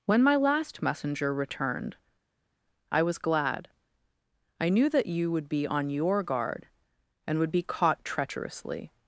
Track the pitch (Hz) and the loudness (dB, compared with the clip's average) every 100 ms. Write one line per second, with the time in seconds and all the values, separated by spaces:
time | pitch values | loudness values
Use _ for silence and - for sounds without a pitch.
0 | - 220 269 285 277 294 311 - 139 151 | 4 4 6 4 2 0 -4 -4 -4 -2
1 | 147 147 143 139 139 - 135 - - - | -4 -2 -2 -2 -4 -2 -4 -2 -8 -12
2 | _ _ _ _ _ _ _ _ _ 156 | _ _ _ _ _ _ _ _ _ 0
3 | 170 170 165 160 139 - - _ _ _ | 0 0 0 2 0 -4 -10 _ _ _
4 | _ _ _ _ _ _ 170 196 294 294 | _ _ _ _ _ _ 2 4 4 2
5 | - 170 170 165 147 151 147 147 143 143 | 2 0 0 -2 -2 -2 0 0 0 0
6 | 165 202 185 127 117 - - _ _ _ | 0 0 0 -2 -2 -6 -12 _ _ _
7 | _ _ - 156 160 175 - - 170 - | _ _ -4 0 2 0 -2 0 2 2
8 | - - 139 - - - - 80 - _ | -4 -4 -4 -6 -8 -10 -8 -8 -10 _